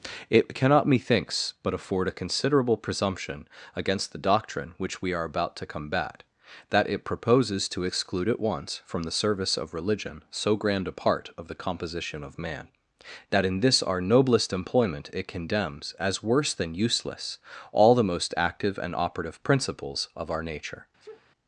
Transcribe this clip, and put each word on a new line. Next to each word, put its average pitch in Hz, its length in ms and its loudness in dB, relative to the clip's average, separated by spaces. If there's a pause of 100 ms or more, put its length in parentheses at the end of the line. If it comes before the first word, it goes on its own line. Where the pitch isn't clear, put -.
(280)
It - 240 4
cannot 139 340 4
methinks - 640 2 (100)
but 90 100 0
afford 92 340 -2
a 90 100 -6
considerable 123 600 2
presumption - 720 -4 (280)
against 95 360 -2
the - 60 -14
doctrine 90 600 0
which - 240 -6
we 90 120 -2
are 85 120 -2
about 80 320 -4
to - 80 -8
combat, 78 580 -6 (480)
that 104 180 4
it 98 160 -4
proposes 104 640 2
to 90 140 -4
exclude 90 460 -2
at 120 100 -2
once 85 460 -4
from 87 180 -4
the 80 80 -6
service 98 460 0
of - 160 -8
Religion 85 580 -4
so - 240 2
grand 101 320 0
a 92 60 -6
part - 440 0
of 85 100 -12
the - 80 -10
composition 82 680 -6
of 71 160 -14
man; 82 280 -8 (640)
that 98 140 4
in 95 140 0
this 127 240 4
our 90 180 -2
noblest 117 520 6
employment 92 600 0
it 92 140 -6
condemns 82 720 -4
as 95 240 -2
worse 127 300 2
than 82 220 -4
useless, - 640 -2 (340)
all 110 220 8
the 120 100 6
most 87 320 0
active 95 420 0
and 85 180 -4
operative 85 480 -4
principles 78 720 0
of 82 160 -6
our 80 100 -2
nature. 80 460 -10 (600)